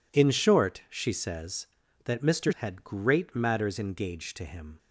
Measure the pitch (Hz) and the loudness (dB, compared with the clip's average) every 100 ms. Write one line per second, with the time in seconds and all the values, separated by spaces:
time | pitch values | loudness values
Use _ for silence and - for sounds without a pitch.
0 | _ 143 143 127 - 190 95 - _ - | _ 4 4 4 6 6 4 -2 _ -6
1 | - 98 - 82 82 - - _ _ _ | -4 -4 -6 -8 -8 -12 -12 _ _ _
2 | - 120 143 165 - - 104 92 - 101 | -6 0 0 2 -2 -2 -6 -8 -10 -2
3 | 107 151 180 123 117 113 104 101 101 92 | 0 0 -2 -2 0 0 -2 -4 -8 -6
4 | 95 82 - - 78 82 78 76 _ | -8 -8 -12 -12 -12 -12 -14 -18 _